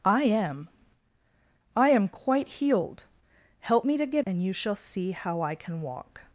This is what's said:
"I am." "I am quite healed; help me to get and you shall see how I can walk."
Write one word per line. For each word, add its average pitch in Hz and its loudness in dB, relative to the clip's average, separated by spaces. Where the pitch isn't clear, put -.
"I 220 4
am." 180 0
"I 262 6
am 220 6
quite 269 -2
healed; - -2
help 233 2
me 285 0
to 294 0
get 285 -2
and 180 -2
you 190 -2
shall 202 -4
see 185 -6
how 170 -6
I 156 -4
can 165 -10
walk." 127 -12